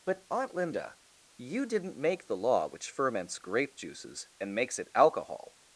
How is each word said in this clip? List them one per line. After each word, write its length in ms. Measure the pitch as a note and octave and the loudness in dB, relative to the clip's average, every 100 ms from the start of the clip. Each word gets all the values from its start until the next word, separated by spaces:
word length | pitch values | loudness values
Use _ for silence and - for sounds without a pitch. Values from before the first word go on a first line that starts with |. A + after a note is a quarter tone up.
"But, 200 | - F#3 - | -2 -4 -2
Aunt 260 | G#3+ C4+ | -2 -2
Linda, 420 | F3+ F3 G#2 B1+ - - - - - | -2 -2 -2 -6 -14 -20 -20 -20 -16
you 280 | B2 G#3+ | -6 -4
didn't 320 | C4 A3 F3+ B2 | 0 -2 -2 0
make 300 | D#3 F#3 - | 0 0 -4
the 100 | F#2+ | 0
law 300 | A2+ G#2 D2+ | 4 4 2
which 240 | D2 - | -6 -10
ferments 480 | - C3+ A2 F2 - | 0 0 0 -6 -10
grape 360 | F2+ A2 C#3 | -2 0 0
juices 540 | - E2+ - - C#2+ - - | -6 -12 -12 -14 -14 -16 -8
and 160 | G2+ | -4
makes 240 | G2+ C3 - | -2 -2 -2
it 100 | F2+ | 0
alcohol." 640 | A2+ D#3 A2 D2 D2+ - - - | 8 8 6 -6 -12 -14 -20 -20